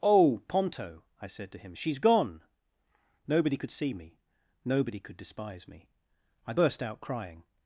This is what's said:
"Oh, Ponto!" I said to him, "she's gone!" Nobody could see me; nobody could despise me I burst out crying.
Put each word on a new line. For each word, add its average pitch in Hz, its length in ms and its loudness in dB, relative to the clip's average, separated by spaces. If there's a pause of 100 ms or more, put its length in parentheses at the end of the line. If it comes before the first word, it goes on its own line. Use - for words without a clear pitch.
"Oh, 175 440 6
Ponto!" 117 560 -2 (180)
I 101 60 -10
said 95 240 -10
to - 60 -14
him, 90 180 -14
"she's 147 240 -4
gone!" 139 440 4 (840)
Nobody 151 280 2
could 135 160 -8
see 143 220 -4
me; 82 260 -14 (460)
nobody 123 340 0
could - 180 -14
despise 104 500 -12
me - 220 -20 (600)
I 117 60 -6
burst 156 280 2
out 110 200 -8
crying. 92 420 -8 (240)